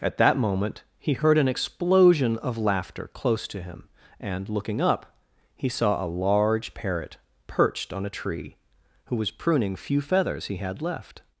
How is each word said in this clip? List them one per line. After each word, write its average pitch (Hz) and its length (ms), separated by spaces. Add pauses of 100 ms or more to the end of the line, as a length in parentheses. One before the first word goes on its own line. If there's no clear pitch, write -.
At - 160
that 120 200
moment 101 460 (140)
he - 160
heard 151 240
an 143 100
explosion 170 880
of 120 200
laughter 101 500
close - 420
to 98 120
him - 280 (300)
and, 98 300
looking 107 320
up, 160 340 (400)
he 135 140
saw 104 340
a 92 40
large 104 680
Parrot 87 440 (300)
perched - 460
on 95 120
a 101 40
tree, 85 480 (480)
who 127 100
was 110 160
pruning 113 440
few 139 260
feathers 139 460
he 98 100
had 95 240
left. - 400 (180)